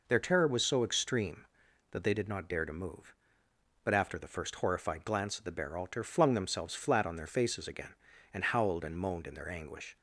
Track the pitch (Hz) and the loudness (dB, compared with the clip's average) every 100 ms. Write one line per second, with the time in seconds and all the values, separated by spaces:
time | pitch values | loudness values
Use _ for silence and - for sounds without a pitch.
0 | _ 120 - 180 160 120 - 135 117 - | _ 2 6 4 6 4 2 2 2 0
1 | - 127 95 - - _ _ _ _ 107 | 0 0 0 -6 -18 _ _ _ _ -2
2 | 104 104 104 98 85 85 78 80 92 - | 2 2 0 -4 -2 -2 -2 -4 -8 -10
3 | - _ _ _ _ _ _ _ - 101 | -18 _ _ _ _ _ _ _ 2 4
4 | 95 82 - - - - 104 90 - 80 | 2 -4 -6 -6 -6 0 0 2 -2 -4
5 | 90 104 101 - 87 85 71 85 92 123 | -2 0 0 -4 -6 -6 -4 -6 -6 -6
6 | 107 - 156 113 92 - 85 - - 117 | -2 4 6 4 0 -4 -6 -6 2 4
7 | 92 82 78 131 120 - 82 73 - - | 2 -4 -4 0 0 -2 -8 -10 -12 -16
8 | - - - 95 - 123 104 85 78 85 | -20 -20 -10 -4 0 2 2 0 -4 -2
9 | 95 85 - 76 76 87 76 82 - - | -2 -4 -8 -10 -8 -8 -10 -12 -14 -16